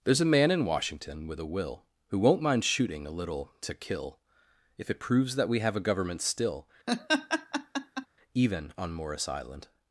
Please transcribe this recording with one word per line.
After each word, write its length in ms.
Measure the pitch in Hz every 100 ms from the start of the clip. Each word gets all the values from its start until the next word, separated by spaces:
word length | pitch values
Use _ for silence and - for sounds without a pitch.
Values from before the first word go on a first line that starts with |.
There's 180 | - 135
a 140 | 165
man 140 | 143 151
in 160 | 180
Washington 600 | 104 78 - 76 - 76 78
with 120 | 78
a 60 |
will, 400 | 78 92 78 - _ _ _
Who 100 | 98
won't 240 | 113 185
mind 220 | 151 123
shooting 420 | - - 113 76
a 60 | 73
little 400 | 82 87 73 69 _
"to 140 | -
kill," 420 | - - 90 67 - _ _ _ _ _
If 140 | - -
it 100 | -
proves 360 | - 127 131
that 120 | 131 123
We 120 | 117
Have 160 | 110
a 120 | 104 95
Government 360 | 98 90 87
Still, 440 | - - 117 71 - _ - 240 - 302 - 320 - 285 - 277 - - - _ _
Even 400 | 123 123 90 73
on 160 | - 87
Morris' 380 | 82 78 73 -
Island! 380 | 71 62 71 - _ _